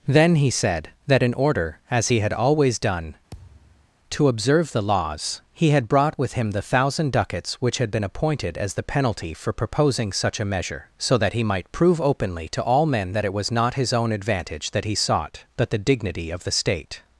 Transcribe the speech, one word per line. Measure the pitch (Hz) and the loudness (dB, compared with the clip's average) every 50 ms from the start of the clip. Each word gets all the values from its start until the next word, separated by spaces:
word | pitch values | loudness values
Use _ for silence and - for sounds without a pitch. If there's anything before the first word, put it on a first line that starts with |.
| _ | _
Then | - 131 151 160 170 175 | 4 4 6 6 6 6
he | 147 143 127 | 4 4 2
said, | - - - 104 87 82 78 - - _ _ | 2 0 0 0 0 -2 -6 -10 -20 _ _
that | - 139 120 | 2 2 4
'in | 131 120 117 | 4 2 2
order, | - 135 151 135 92 82 78 - _ _ _ | 2 0 0 2 0 -2 -4 -6 _ _ _
as | 123 120 107 | -2 -2 2
he | - 123 110 | 2 2 2
had | 101 104 | 2 0
always | - - 113 135 151 156 143 131 110 - | -2 0 2 2 4 4 4 2 2 0
done, | - 110 92 85 80 78 78 _ _ _ - - - - - - _ _ _ _ _ _ _ _ _ _ | -2 -2 -2 -2 -6 -10 -12 _ _ _ -18 -18 -18 -20 -20 -20 _ _ _ _ _ _ _ _ _ _
to | - - 151 | 0 2 2
observe | 139 120 113 104 127 143 170 170 - - | 2 2 2 2 2 2 2 2 0 -2
the | 120 | -2
laws,... | 101 101 101 95 82 78 76 76 - - - - _ _ _ | 0 2 0 0 0 -2 -6 -6 -8 -8 -8 -10 _ _ _
he | - 170 151 | 0 2 4
had | 147 147 120 | 4 4 2
brought | 107 147 139 143 156 - | 4 2 4 4 2 0
with | - 135 113 - | -2 -6 -4 -2
him | 131 113 107 | -4 -4 -2
the | 101 101 | -2 -4
thousand | - - - 127 131 139 - - 160 139 113 | -4 0 2 2 2 2 0 -2 -2 0 0
ducats | 123 98 - - 87 - - - - | 0 0 0 -6 -8 -8 -8 -8 -2
which | 131 123 - | -2 -2 0
had | - 127 107 | 0 -4 -2
been | 95 113 104 | -2 -4 -4
appointed | 95 _ - 156 156 151 - - 90 78 | -4 _ -2 -2 -2 -2 -2 -4 -6 -4
as | - 104 98 - | -4 -6 -4 -4
the | - 113 | -6 -6
penalty | - - 147 135 120 101 - - 82 | -2 -2 0 0 0 -2 -4 -8 -10
for | 80 - - - - | -10 -6 -6 -6 -2
proposing | - 120 - - - 151 143 117 - 117 101 | -2 -4 -4 0 2 2 2 2 0 -4 -4
such | - - - 107 - | -4 -2 -2 -2 -2
a | - 107 | -2 -4
measure, | 98 101 90 85 - 76 67 - _ _ | -2 -2 -2 -2 -4 -8 -10 -12 _ _
so | _ - - 139 | _ 0 2 2
that | 110 104 95 | 2 2 0
he | - 120 117 | 0 0 -2
might | 107 98 92 - _ | 0 -2 -2 -4 _
prove | - - 170 180 180 156 | -2 2 4 4 4 4
openly | 160 143 135 _ 120 98 87 82 82 78 | 2 0 0 _ -2 -4 -4 -6 -8 -6
to | - - | -6 -4
all | - 123 123 139 160 | 0 2 2 2 4
men | 156 135 107 95 90 92 | 2 0 0 -2 -2 -2
that | 107 104 | -2 -2
it | 98 | 0
was | 95 104 98 - | -2 -2 -2 0
not | 120 117 117 123 - | 0 0 0 0 0
his | 139 127 - 127 | -2 -2 0 0
own | 117 117 113 | 0 0 0
advantage | 110 101 95 117 104 90 82 - - 80 - - | -2 -2 -2 -2 -2 -2 -4 -8 -10 -10 -10 -4
that | - 107 92 | -4 -4 -2
he | 107 104 | -2 -2
sought, | - - - 117 90 78 - - - - _ _ | -2 0 0 0 0 -2 -6 -12 -20 -20 _ _
but | - 120 - | -2 -2 0
the | - | 0
dignity | 107 95 - 139 113 110 92 82 90 85 80 | -2 2 2 0 2 0 -6 -6 -6 -6 -6
of | 85 90 - | -8 -6 -6
the | - | -4
state.'" | - - - - 101 80 - _ - - _ _ _ | -4 -2 0 -2 -2 -2 -6 _ -18 -18 _ _ _